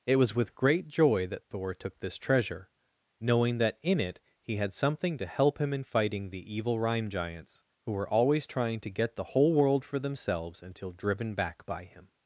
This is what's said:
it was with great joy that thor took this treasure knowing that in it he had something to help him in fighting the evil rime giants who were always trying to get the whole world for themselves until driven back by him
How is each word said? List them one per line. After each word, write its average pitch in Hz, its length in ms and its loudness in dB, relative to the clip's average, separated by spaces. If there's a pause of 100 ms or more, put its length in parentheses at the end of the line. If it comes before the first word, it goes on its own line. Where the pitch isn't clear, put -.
it 127 100 4
was 120 200 4
with 117 200 0
great 156 320 2
joy 123 400 4
that 92 220 -10
thor 95 240 -6
took - 260 -10
this - 180 -6
treasure 104 520 0 (500)
knowing 120 400 2
that 113 220 2
in 175 180 0
it 90 200 -4 (220)
he 113 140 -4
had 101 180 -2
something 151 440 -2
to 95 80 -4
help 139 340 0
him 143 140 -2
in 135 100 -6
fighting 104 460 0
the 95 240 -10
evil 113 260 -2
rime 113 300 0
giants 85 540 -6 (220)
who 113 60 -4
were 98 180 -2
always 135 380 2
trying 113 320 -2
to 110 100 -8
get 113 260 -2
the 95 100 -6
whole 147 280 4
world 139 300 4
for - 160 -6
themselves 92 640 -4
until 92 280 -10
driven 101 440 -2
back 90 300 -6
by 87 180 -8
him - 280 -20 (140)